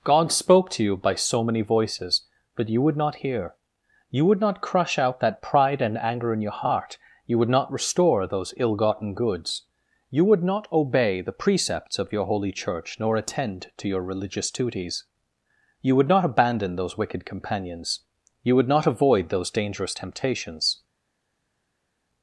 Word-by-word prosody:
God 150 +2 +5
spoke 185 +3 +6
to 115 - -1
you 100 -2 0
by 95 +1 +1
so 115 +4 +1
many 115 -1 0
voices, 110 -4 +1 0.3
but 120 -2 -3
you 115 +2 +1
would 150 +1 +2
not 150 -1 -1
hear. 135 -3 -5 0.6
You 140 +6 +1
would 210 +2 +5
not 205 -1 0
crush 175 -1 +1
out 125 0 +1
that - - -1
pride 140 -1 +3
and 115 -2 0
anger 115 0 -2
in 110 - -2
your 105 -1 -4
heart, - - -3 0.3
you 120 - +1
would 120 0 +2
not 130 +2 +2
restore 160 - +2
those 95 -1 -5
ill 120 -4 +1
gotten 105 -1 -1
goods, 95 -6 -3 0.5
you 160 +7 +3
would 210 -4 +5
not 200 +3 -1
obey 130 - +2
the 90 - -7
precepts 200 -3 -1
of - - -4
your 105 -2 -1
holy 100 -1 -2
church - - -6
nor 110 0 +1
attend 105 -3 -5
to - - -7
your 95 -2 -2
religious 95 +1 -5
duties, 100 -9 -4 0.8
you 130 0 +3
would 135 +1 +5
not 190 0 +5
abandon 115 - +1
those 90 0 -5
wicked 95 -4 -5
companions, 95 -4 -5 0.4
you 125 +1 +3
would 130 -1 +5
not 150 +3 +3
avoid 135 - +3
those 90 - -2
dangerous 105 -3 -3
temptations. 90 - -2
115 Hz, 170 wpm, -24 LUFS, 100-140 Hz, 0.8 s, spoke